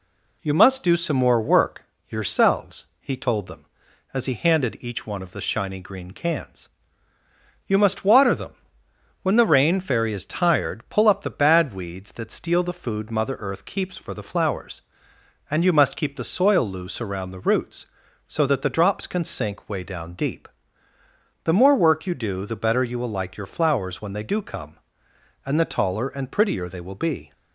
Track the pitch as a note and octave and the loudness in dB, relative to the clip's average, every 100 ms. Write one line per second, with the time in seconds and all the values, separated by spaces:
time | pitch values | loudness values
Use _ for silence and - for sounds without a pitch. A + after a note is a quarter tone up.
0 | _ _ _ _ D3+ D3+ A#3+ - F3 E3+ | _ _ _ _ -2 6 6 6 2 2
1 | - C3+ B2 A#2+ A2+ E3+ - - _ _ | 2 2 4 2 4 2 2 -6 _ _
2 | _ A2 G#2 - A3 F#2 D#2+ - - _ | _ -4 -2 2 2 2 -6 -16 -16 _
3 | - C3 - A2 F2+ D2+ _ _ _ _ | -8 -4 0 -2 -4 -14 _ _ _ _
4 | _ C3+ - B2 E3+ D#3+ B2 G2+ B2 A#2+ | _ -6 -4 -2 2 2 0 -4 -10 -10
5 | - G2+ F#2 G#2 - A2+ G2 F#2+ F2+ F#2+ | -6 -6 -6 -8 -6 -4 -4 -6 -10 -10
6 | F2+ - E3+ C3+ D2+ - - _ _ _ | -10 -6 -4 -4 -8 -18 -20 _ _ _
7 | _ _ _ _ _ _ _ G3 G3+ - | _ _ _ _ _ _ _ 2 2 2
8 | F#3+ A#3+ C4+ A#2+ F2 _ _ _ _ _ | 4 6 6 0 -4 _ _ _ _ _
9 | _ _ F#3 A3 G#3+ C#3 D3 F#3 F#3 A#2+ | _ _ 0 2 4 4 4 0 0 0
10 | A2+ G2+ - - F3 C3 E2 G2+ - - | 0 -4 -8 -2 0 2 -2 -8 -2 2
11 | A3 F#3+ C3+ - D3 E3 D3+ F#2+ F2 F2+ | 4 2 -4 2 4 4 2 -4 -8 -8
12 | G2+ - A2+ - - E3+ F3 E3 B2 G#2+ | -12 -10 -8 -8 0 0 0 -4 -4 -4
13 | G#2+ A2+ A2 C3 G2+ G2 - G3 F#3 - | -2 -2 -2 -4 -6 -8 -6 -6 -6 -8
14 | - G#2 - F3 D#3+ F2+ - - _ _ | -10 -10 -4 -2 0 -2 -8 -18 _ _
15 | _ _ _ _ _ D#3 F3+ D#3 C#3 - | _ _ _ _ _ 0 4 4 4 2
16 | C#3+ C#3 A#2+ - F#3+ G3 A2 F#2 F2+ - | -6 -4 -6 2 2 4 0 -4 -8 -6
17 | G#2+ G2 F#2 F#2 C3+ G3+ - - - _ | -6 -4 -6 -4 0 0 -2 -16 -18 _
18 | _ _ _ - C#3 C3+ C#3 C#3 F3 G3 | _ _ _ -2 2 2 0 2 2 2
19 | - F3+ E3+ - G#2+ G2+ - G2+ F2+ F2+ | -4 -4 -2 -2 -4 -4 -6 -6 -4 -6
20 | E2+ F2 C#3+ D#2 - _ _ _ _ _ | -8 -4 -4 -4 -18 _ _ _ _ _
21 | _ _ _ _ - F3+ C4+ C4+ E3 D#3 | _ _ _ _ 0 6 6 6 4 4
22 | - D3 A2 F#2 G2+ G#2+ A2+ A#2 B2 A#2+ | -2 -2 -2 -2 -4 -2 0 0 0 -2
23 | A#2+ G2+ F#2+ - G2 - E3 B2+ F#2 F#2 | -4 -4 -4 -6 -10 -2 0 0 -2 -6
24 | G#2 G2+ G#2+ G#3+ - F#2 D2 - _ _ | -6 -6 -2 -4 -4 -10 -10 -16 _ _
25 | _ _ _ _ - D3 D#3+ - G2 G2 | _ _ _ _ -4 -2 0 0 0 0
26 | C3 C#3 C3+ - G#3+ G2+ F2+ F2+ F2 G2 | -4 -6 -4 0 2 0 -4 -6 -8 -4
27 | E3 G2 - _ _ | -4 -4 -10 _ _